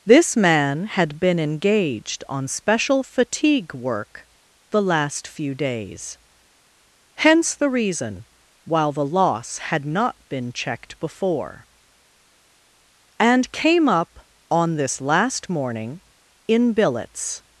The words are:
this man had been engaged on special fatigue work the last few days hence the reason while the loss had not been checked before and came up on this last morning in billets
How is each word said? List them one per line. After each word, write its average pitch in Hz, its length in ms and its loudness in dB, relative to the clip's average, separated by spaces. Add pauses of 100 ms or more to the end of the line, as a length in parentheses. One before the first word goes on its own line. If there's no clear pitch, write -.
this 269 300 8
man 160 500 2
had 160 340 -2
been 180 200 2
engaged 156 880 -2
on 135 200 -6
special 240 560 0
fatigue 254 720 0
work 120 520 -8 (440)
the 214 100 2
last 156 460 -2
few 139 260 -8
days 120 640 -6 (1000)
hence 320 360 4
the 285 160 -2
reason 165 560 -4 (400)
while 156 260 0
the 143 140 -2
loss 147 640 -2
had 151 160 -2
not 175 300 -2 (120)
been 123 260 -8
checked - 460 -10
before 160 680 -6 (1500)
and 240 320 2
came 320 360 2
up 175 400 -2 (220)
on 165 260 0
this 139 260 -4
last 170 480 -2
morning 127 520 -6 (460)
in 233 260 4
billets 156 680 -2 (180)